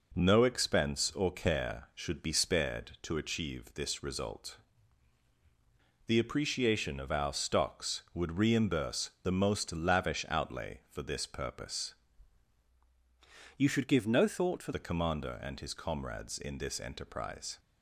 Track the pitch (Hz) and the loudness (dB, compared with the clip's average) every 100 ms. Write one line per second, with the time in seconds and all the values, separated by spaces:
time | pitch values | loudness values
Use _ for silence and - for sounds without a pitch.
0 | _ - 90 107 123 - - 95 71 71 | _ 2 6 8 6 2 2 2 2 0
1 | - - 92 - 92 73 62 55 - - | -4 0 -2 2 0 2 -2 -6 -12 -12
2 | - 76 80 78 - 87 69 58 - - | -8 -4 -2 0 2 2 2 -4 -10 -16
3 | - 80 - - 78 64 57 - 71 - | -4 -4 -4 -6 -4 -8 -10 -6 -6 -4
4 | 71 62 58 - - - _ _ _ _ | -6 -6 -6 -8 -14 -18 _ _ _ _
5 | _ _ _ _ _ _ _ _ _ _ | _ _ _ _ _ _ _ _ _ _
6 | - 113 113 147 147 - 120 107 - 69 | 2 4 4 0 -2 2 2 2 -2 -6
7 | 67 76 71 - - 98 67 - - - | -2 0 0 -2 2 2 2 -2 -6 -6
8 | _ 85 85 85 110 113 107 82 64 - | _ -4 -2 4 4 6 4 2 0 -4
9 | - _ 92 92 101 104 - 82 85 92 | -6 _ 0 2 2 2 -4 -2 4 4
10 | 82 76 - 78 - 62 52 - _ - | 4 -2 0 -2 0 -6 -8 -12 _ -10
11 | 69 67 - - 64 - - - - - | -6 -6 -6 -6 -6 -6 -8 -6 -8 -10
12 | _ _ - _ _ _ _ _ _ _ | _ _ -20 _ _ _ _ _ _ _
13 | _ _ _ - - - 139 143 - 135 | _ _ _ -20 -20 0 2 2 4 4
14 | 107 123 214 - 180 - - 80 - 85 | 6 4 4 2 -2 -2 -6 -8 -2 0
15 | 82 78 65 57 65 69 71 - - 76 | 2 0 -4 -6 -8 -8 -10 -8 -4 -4
16 | 65 53 53 - - 67 67 - 58 64 | -4 -8 -10 -8 -8 -6 -6 -6 -8 -10
17 | 69 - 53 - - - _ _ | -10 -8 -8 -8 -12 -14 _ _